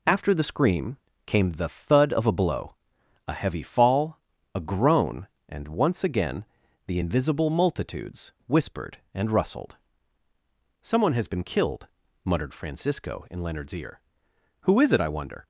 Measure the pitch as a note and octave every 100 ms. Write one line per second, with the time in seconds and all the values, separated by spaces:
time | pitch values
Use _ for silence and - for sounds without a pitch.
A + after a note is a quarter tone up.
0 | - F#3+ - F3 D3+ - C3 E2+ C#2 C#3
1 | _ _ - G#2+ F#2 D#2 E2 - - D3
2 | D3 - A#2 F2+ F2+ C2+ - _ _ _
3 | _ _ - - G2 E2 C#2+ - B2 C3+
4 | D#3 - _ _ _ G2 D#2 F#2+ C3 D#3+
5 | D#2 A#1+ G2 _ _ C#2+ D2 E2 D3 F3+
6 | F#3 A2+ D#2+ C#2 - _ _ _ - F2
7 | E2+ A#2+ C3 D3 D#3+ E3 F3+ - - D2
8 | G#1 - - _ - D3+ - - G1+ -
9 | _ F#2+ G#2+ G#2+ E2 - - - _ _
10 | _ _ _ _ _ _ _ _ - A3+
11 | G3+ A#2+ G#2 F2+ - G#3 B2+ B1+ - _
12 | _ _ F#2 E2+ C#2 - D#2+ C#2+ C#3 C#3+
13 | - - - F2 E2+ D#2 C#2+ F2+ D2 -
14 | _ _ _ _ _ _ - G3+ C#4+ C3
15 | D#2+ D2+ D2 -